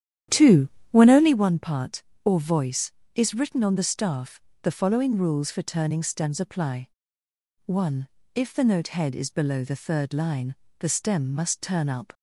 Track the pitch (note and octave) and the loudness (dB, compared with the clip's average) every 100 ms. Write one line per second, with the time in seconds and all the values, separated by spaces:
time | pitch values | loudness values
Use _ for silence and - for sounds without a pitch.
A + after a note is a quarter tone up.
0 | _ _ _ - D4+ E3 C3+ - - A3+ | _ _ _ 6 8 8 4 -8 2 8
1 | A#3 C4+ D#4+ A#3+ G3 E3 - C#3 B2+ - | 8 8 6 4 2 0 -2 -6 -6 -10
2 | _ - - F3+ D3+ D#3+ B2+ B2+ - _ | _ -6 0 0 0 -2 -2 -6 -10 _
3 | - - A#3 G#3+ C#4+ C4+ G#3 F#3+ F3+ - | -8 -2 -2 -2 -4 -2 0 0 -2 -4
4 | G3+ C3 C3 - - _ F3+ - F#3+ A#3 | -4 -4 -8 -16 -20 _ -6 -2 -2 0
5 | C4+ G#3 F3 D3 D3 - - E3 D#3 D#3 | 0 0 0 -2 -4 -8 -6 -4 -2 -2
6 | D#3+ - D#3 D3 F#3 - D3 B2+ B2+ _ | -6 -4 -4 -4 -6 -6 -6 -6 -12 _
7 | _ _ _ _ _ _ - F#3 E3+ C3+ | _ _ _ _ _ _ -6 -4 -2 -4
8 | C3+ _ _ - B3+ - B3 F#3 D#3+ F3 | -8 _ _ -6 -4 0 2 2 -2 -4
9 | D3 B2+ C3+ - D3 C3+ C3 C3+ - D#3 | -4 -4 -6 -4 -2 -2 -4 -8 -4 -4
10 | C#3+ C#3+ D#3+ C#3 B2+ C#3 - _ E3 - | -2 -4 -4 -4 -6 -10 -20 _ -6 -4
11 | - F#3+ C3 C#3 F3 - - F3+ D3 B2+ | -2 -2 -2 -4 -4 -6 -4 -4 -2 -6
12 | - - | -10 -20